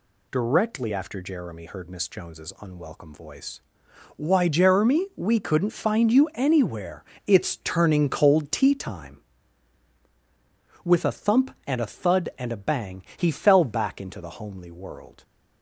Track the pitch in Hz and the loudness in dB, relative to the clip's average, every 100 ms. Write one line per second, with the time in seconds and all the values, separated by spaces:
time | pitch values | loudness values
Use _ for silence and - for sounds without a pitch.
0 | _ _ _ 127 117 147 226 131 117 98 | _ _ _ -4 2 2 0 -4 -4 -4
1 | 92 98 92 90 90 85 82 95 82 90 | -6 -10 -8 -8 -8 -12 -12 -12 -10 -10
2 | - - 85 80 80 - 98 90 82 76 | -10 -10 -12 -12 -16 -14 -14 -12 -14 -14
3 | 80 73 78 71 - - _ _ _ - | -16 -16 -16 -14 -14 -16 _ _ _ -20
4 | - - 151 185 175 147 185 190 220 302 | -20 -10 -2 0 2 4 4 4 4 2
5 | 392 - 175 233 - 156 170 - - 214 | -2 -4 0 0 2 0 0 -4 -2 2
6 | 233 247 302 - 277 320 190 113 90 76 | 4 4 4 0 2 4 2 -2 -8 -12
7 | _ - - 190 - - - 170 165 151 | _ -12 4 4 4 -8 -4 2 4 4
8 | 147 - 147 151 147 - 139 143 - 90 | 2 4 4 4 0 2 2 2 -4 -10
9 | 71 69 _ _ _ _ _ _ _ _ | -12 -18 _ _ _ _ _ _ _ _
10 | _ _ _ _ _ _ _ _ 170 175 | _ _ _ _ _ _ _ _ 2 2
11 | 143 - - 240 262 - - 123 - - | 2 -2 2 2 0 -6 -4 -4 -4 -2
12 | 175 185 170 - 123 110 123 139 98 92 | 0 0 -2 -6 -6 -4 -2 -2 -4 -10
13 | - - 170 - - 190 139 110 104 - | -16 -2 -2 2 6 6 4 -2 -4 -6
14 | 95 95 85 - 107 95 87 85 92 69 | -10 -10 -12 -10 -12 -10 -14 -14 -12 -12
15 | 65 - _ _ _ _ | -16 -20 _ _ _ _